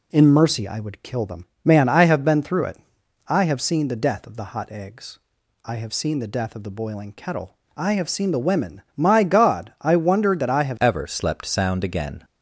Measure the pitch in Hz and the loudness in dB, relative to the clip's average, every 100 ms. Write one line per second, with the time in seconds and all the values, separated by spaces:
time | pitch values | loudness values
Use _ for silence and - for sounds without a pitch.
0 | _ 151 151 143 160 - 95 110 104 - | _ 6 6 8 4 2 -6 -8 -10 -14
1 | - 127 101 87 - _ 160 160 127 147 | -10 -6 -6 -8 -16 _ 4 6 6 4
2 | 170 156 139 151 143 185 107 - _ _ | 4 4 2 0 0 -4 -4 -8 _ _
3 | _ _ - 175 175 135 - 165 143 113 | _ _ -4 0 0 -2 -2 -2 -2 -2
4 | 139 104 - 113 95 117 98 107 98 113 | -2 -2 -10 -14 -10 -8 -8 -12 -14 -16
5 | - - _ _ _ _ - 117 113 - | -20 -20 _ _ _ _ -10 -8 -8 -6
6 | 151 151 110 120 113 113 104 98 110 104 | -4 -4 -4 -4 -6 -8 -12 -8 -8 -8
7 | 101 - - 131 95 _ _ - 175 208 | -12 -12 -10 -8 -10 _ _ -6 -2 -2
8 | 165 - 196 143 143 190 90 95 _ - | -4 -4 -2 0 0 -2 -4 -12 _ -2
9 | 170 220 185 196 226 90 - _ 147 170 | 4 4 4 4 4 0 -8 _ 0 2
10 | 165 196 202 180 123 135 139 123 123 87 | 2 2 0 0 0 0 -2 0 0 0
11 | 69 - 85 80 - - 92 92 92 87 | -8 -4 -4 -4 -4 -2 0 0 -2 -4
12 | 73 76 _ _ | -6 -10 _ _